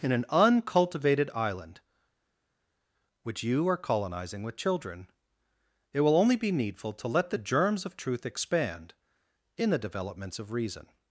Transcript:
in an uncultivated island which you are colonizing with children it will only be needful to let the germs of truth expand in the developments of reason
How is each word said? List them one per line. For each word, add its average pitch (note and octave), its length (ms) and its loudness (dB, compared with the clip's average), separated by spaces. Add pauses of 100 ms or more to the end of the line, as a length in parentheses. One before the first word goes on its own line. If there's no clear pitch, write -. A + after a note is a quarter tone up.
in C3+ 100 0
an A#2+ 180 2
uncultivated F3 1040 4
island F#2 460 -4 (1400)
which A2+ 200 -6
you C3 240 2
are F#3 100 2
colonizing G2 680 -4
with A2+ 120 -8
children F#2+ 540 -6 (800)
it C#3+ 100 0
will D3+ 140 6
only A#3 220 6
be A3 140 -2
needful A2 420 -2
to - 140 -8
let B2 220 0
the B2+ 80 -2
germs F3 480 0
of F3+ 120 -10
truth - 280 -4
expand G2+ 680 -4 (640)
in A3+ 120 0
the E3+ 80 2
developments G2 600 -6
of G#2+ 140 -10
reason F#2+ 340 -6 (240)